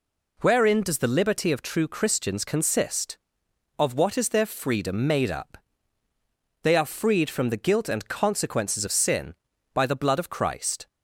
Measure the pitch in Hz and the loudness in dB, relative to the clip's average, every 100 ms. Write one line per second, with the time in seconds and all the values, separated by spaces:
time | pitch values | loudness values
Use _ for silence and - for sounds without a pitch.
0 | _ _ _ _ 180 247 220 214 190 160 | _ _ _ _ 4 6 6 4 0 0
1 | 120 135 208 202 180 135 - 170 156 - | 2 2 2 0 0 -2 -2 -2 -2 0
2 | 214 - - 98 - 151 160 - - - | -2 0 -2 -4 -2 -2 0 0 0 -4
3 | - - _ _ _ _ _ - 147 123 | -6 -12 _ _ _ _ _ -2 -2 2
4 | 190 254 - 220 214 - 139 110 92 95 | 0 2 0 0 0 -4 -2 0 0 -2
5 | 139 147 120 73 - - _ _ _ _ | 0 2 0 -2 -8 -20 _ _ _ _
6 | _ _ _ _ _ _ 156 165 147 - | _ _ _ _ _ _ 2 2 0 -2
7 | 220 202 151 - 123 110 - 214 220 110 | 2 2 0 0 -2 0 0 0 0 -6
8 | - - 208 208 156 120 104 - 104 - | -6 -2 0 0 -2 -2 -2 -4 -2 0
9 | - 117 71 - _ _ _ - 131 139 | 0 0 -4 -18 _ _ _ -2 0 0
10 | 139 139 170 - 92 60 - - - _ | 0 0 -2 -2 -2 -2 -6 -8 -12 _